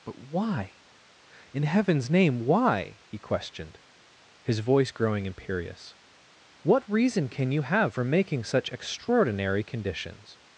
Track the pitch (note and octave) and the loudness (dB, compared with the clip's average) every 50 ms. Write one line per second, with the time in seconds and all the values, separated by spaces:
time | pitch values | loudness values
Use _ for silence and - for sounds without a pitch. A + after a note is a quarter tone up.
0 | _ A2 - - A#2+ C3+ D3+ F3+ A3 A3+ F#3+ B2 F#2+ F#2+ - - _ - - - | _ -14 -16 -16 -14 -6 -4 -2 -2 0 -2 -4 -4 -6 -12 -20 _ -20 -20 -20
1 | - _ _ _ - - - - - - - C#3 D3+ D3+ D#3+ G#3 G#3 F#3+ E3 C#3+ | -20 _ _ _ -20 -20 -20 -20 -20 -8 -4 -2 -2 2 2 2 4 4 2 2
2 | A#2+ A#2+ D#3+ F#3 G3 D#3 B2 A#2+ A2+ B2 D#3+ A3 B3+ A#3+ B2 G2 E2+ - - - | 2 2 4 6 6 4 4 2 2 4 4 4 4 2 2 2 -2 -6 -12 -20
3 | - _ - G#2+ - - G#2 F2 - - - - D#2+ D#2+ - - - - _ _ | -16 _ -14 -14 -4 -2 -2 -2 -2 -8 -12 -14 -14 -14 -16 -20 -20 -20 _ _
4 | - - - - - - - - - - A2+ A2 G#2+ B2 C3+ C#3 C3+ - - - | -20 -20 -20 -20 -20 -20 -20 -8 -4 -2 -2 -2 2 2 4 4 4 0 0 -2
5 | A2+ A2 G#2 G#2 G2 F#2+ F2+ - - - F#2+ F2+ E2+ - F#2 - - - - - | 0 0 0 -2 -4 -6 -10 -10 -8 -6 -6 -6 -6 -8 -12 -16 -20 -20 -20 -20
6 | - - - - - - - - - - - - - D3+ A3 C4+ - - G3+ A3 | -20 -20 -20 -20 -20 -20 -20 -20 -20 -20 -20 -4 2 2 2 2 2 0 0 2
7 | A#3+ C4 - G3 C#3+ A#2+ - - C3 B2+ C#3 D#3 C#3 B2 F3 A3 G#3 C3+ - C3 | 2 2 2 0 -2 -2 -2 -2 -2 0 0 -2 0 0 2 2 2 0 0 -2
8 | B2 B2+ D3 F#3 G3 - D#3+ B2+ G#2+ - - B2+ - - - - - - - - | -2 2 2 2 2 0 -4 -6 -4 0 0 0 0 -2 -10 -10 -10 -12 -12 -8
9 | - - A#3+ B3 G3 B2+ G#2 G2 G2 G2 G2 G2+ G#2+ - - A2+ G2+ G2 F2+ - | -2 0 2 2 2 2 0 0 0 0 0 0 -2 -4 -8 -4 -4 -4 -4 -6
10 | - F2+ F2 G2 G#2 - - - - - - | -10 -12 -14 -16 -20 -20 -20 -20 -20 -20 -20